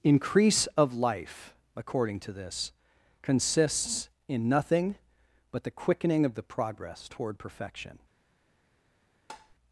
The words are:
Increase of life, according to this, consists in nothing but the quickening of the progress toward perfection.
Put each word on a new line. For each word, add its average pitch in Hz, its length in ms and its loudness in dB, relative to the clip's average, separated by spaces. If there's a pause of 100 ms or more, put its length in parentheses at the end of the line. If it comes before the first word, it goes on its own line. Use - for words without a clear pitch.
Increase 185 600 6 (120)
of 139 180 4
life, 113 580 -4 (220)
according 113 460 -4
to - 100 -12
this, 95 400 -10 (500)
consists - 880 0 (200)
in 117 180 0
nothing 165 480 2 (560)
but - 140 -8
the 120 60 -6
quickening 165 540 2
of 120 100 -2
the 110 80 -8
progress 101 680 -8
toward 107 320 -8
perfection. - 640 -14 (1700)